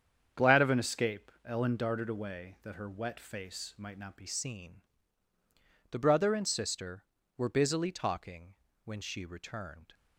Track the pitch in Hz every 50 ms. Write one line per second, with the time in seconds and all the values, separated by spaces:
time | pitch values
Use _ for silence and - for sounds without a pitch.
0 | _ _ _ _ _ _ _ - 123 131 135 139 143 131 131 123 113 - - -
1 | 123 110 107 101 _ - _ _ _ 120 117 117 123 123 120 110 120 113 113 110
2 | 117 113 110 104 104 101 95 87 87 92 95 _ _ 110 92 87 104 101 95 98
3 | 113 120 117 - - - - 104 95 90 90 - - - - - 101 101 98 95
4 | 101 98 92 - 98 90 - - - 135 117 98 87 85 90 95 _ _ _ _
5 | _ _ _ _ _ _ _ _ _ _ _ _ _ _ _ _ _ _ - 123
6 | 127 151 147 156 190 208 220 214 196 - - - 104 - - - 92 90 90 95
7 | _ _ _ _ _ _ _ - 123 117 - 135 143 143 156 160 170 185 - -
8 | - 104 90 - - 98 90 82 85 92 101 _ _ _ _ _ _ 113 107 104
9 | 95 - - 104 90 82 87 85 - - - 110 98 82 78 80 82 - - _
10 | _ _ _